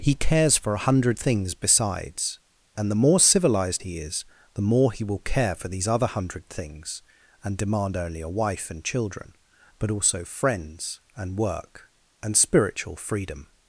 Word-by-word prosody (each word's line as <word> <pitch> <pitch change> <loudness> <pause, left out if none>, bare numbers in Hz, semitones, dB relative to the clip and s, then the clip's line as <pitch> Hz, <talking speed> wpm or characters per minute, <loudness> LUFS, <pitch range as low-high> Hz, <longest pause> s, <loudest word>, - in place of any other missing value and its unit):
He 145 -2 +2
cares 155 -2 +4
for 105 - -4
a 105 - -3
hundred 125 -4 +2
things 105 -8 -1
besides, - - +2 0.4
and 105 -1 -3
the 105 - -1
more 145 - +5
civilized 110 - +5
he 90 -4 -10
is 75 -2 -6 0.3
the 100 - -6
more 120 +4 +3
he 105 +2 -8
will 100 -2 -5
care 115 -10 -2
for - - -10
these 95 +3 -4
other 120 +2 +1
hundred 95 -6 -8
things, 75 +1 -10 0.4
and 100 -1 -6
demand 100 -1 -3
only 85 -2 -7
a 80 - -10
wife 105 +1 -4
and 80 0 -13
children, 110 -3 -5 0.5
but 110 0 -3
also 95 -4 +2
friends, 85 - -4 0.2
and 95 +2 -9
work, 105 -6 -6 0.3
and 105 -1 -1
spiritual - - +3
freedom. 100 -3 -7
105 Hz, 165 wpm, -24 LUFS, 90-120 Hz, 0.5 s, more